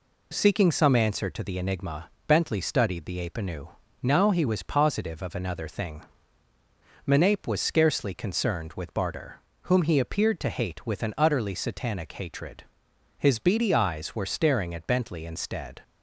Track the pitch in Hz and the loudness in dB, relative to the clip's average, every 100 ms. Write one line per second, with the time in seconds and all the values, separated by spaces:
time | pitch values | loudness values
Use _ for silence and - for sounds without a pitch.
0 | _ _ _ - 208 196 185 - 151 127 | _ _ _ 2 2 6 4 6 4 6
1 | 110 - 95 - 98 90 92 92 90 78 | 4 0 -4 -4 -4 -2 -2 -2 -4 -8
2 | - _ - 156 160 101 - 135 110 87 | -12 _ 2 2 4 -2 0 2 2 0
3 | 82 90 85 - 95 78 71 - _ _ | -4 -6 -4 -4 -4 -6 -10 -18 _ _
4 | 123 151 208 175 131 107 - 143 151 - | 0 2 2 2 0 -2 -2 2 2 0
5 | 82 80 92 - 92 87 80 - 87 78 | -6 -6 -6 -4 -4 -4 -6 -6 -6 -8
6 | - _ _ _ _ _ _ _ _ - | -16 _ _ _ _ _ _ _ _ -10
7 | - 139 185 208 - 101 - - 160 - | 2 4 4 2 -2 -2 0 4 4 2
8 | 107 90 92 - 123 90 80 - 85 - | -6 -4 -4 -2 -2 -2 -6 -8 -4 -2
9 | 90 73 - - _ _ - 156 156 147 | -2 -4 -12 -18 _ _ 0 2 4 2
10 | 123 - 220 196 123 - 110 - - 101 | 2 0 0 0 -4 -2 -4 -4 -4 -2
11 | 110 - 156 143 104 92 123 - 123 98 | -4 2 2 2 -2 -4 -6 -4 -4 -4
12 | 80 - 87 - 76 - - _ _ _ | -6 -8 -10 -8 -12 -14 -20 _ _ _
13 | _ _ 143 117 180 220 233 135 95 78 | _ _ 0 2 2 2 2 2 2 -2
14 | - 113 98 - 156 123 87 85 - 127 | -6 -6 -4 0 2 2 0 -4 -2 -2
15 | 123 85 82 80 - 87 64 - - _ | -2 -8 -8 -8 -6 -8 -8 -14 -20 _